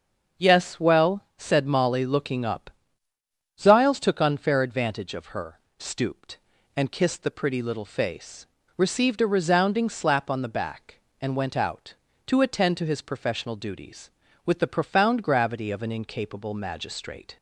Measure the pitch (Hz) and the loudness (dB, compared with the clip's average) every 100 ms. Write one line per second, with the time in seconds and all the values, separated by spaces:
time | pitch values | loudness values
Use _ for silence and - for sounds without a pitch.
0 | _ _ _ _ 180 180 - - 160 160 | _ _ _ _ 6 6 4 0 4 6
1 | 165 202 _ _ - 156 139 135 127 127 | 4 0 _ _ 2 2 4 2 2 0
2 | 127 143 - 127 117 92 - _ _ _ | 0 -2 -2 -4 -4 -4 -8 _ _ _
3 | _ _ _ _ _ _ 196 220 277 269 | _ _ _ _ _ _ 8 8 6 2
4 | - - 151 143 - 139 127 123 117 107 | -2 2 0 0 0 0 0 -2 -4 -4
5 | 95 90 - 104 82 - _ _ - - | -8 -10 -8 -10 -10 -16 _ _ -14 -4
6 | 110 - - - _ _ _ - 135 - | -4 -4 -20 -20 _ _ _ -4 -4 0
7 | 180 - 143 - 147 127 117 113 101 - | -2 0 -8 -4 -4 -2 -4 -6 -6 -4
8 | 104 80 - - - _ _ - 185 - | -4 -4 -16 -20 -20 _ _ -2 0 2
9 | 254 214 226 196 160 175 196 214 233 - | 0 2 0 2 2 2 2 0 -4 -2
10 | 160 139 - 131 127 113 82 71 - _ | 0 0 0 -6 -4 -6 -6 -10 -20 _
11 | _ _ 135 131 135 135 98 - - - | _ _ -6 -4 -2 -2 -2 -4 -18 -20
12 | _ _ - 262 262 - 180 175 160 147 | _ _ -2 0 0 0 0 0 -4 -4
13 | - 131 123 113 123 107 107 90 67 - | -6 -6 -4 -4 -8 -8 -8 -10 -14 -20
14 | - _ _ _ - 170 151 - 147 196 | -20 _ _ _ -4 -2 -2 -2 0 2
15 | 214 240 190 131 117 113 107 98 113 113 | 2 0 0 2 2 -2 -6 -4 -4 -6
16 | 110 - 104 98 107 104 98 82 82 - | -8 -8 -8 -8 -8 -8 -8 -8 -10 -12
17 | - 71 - - | -12 -14 -18 -20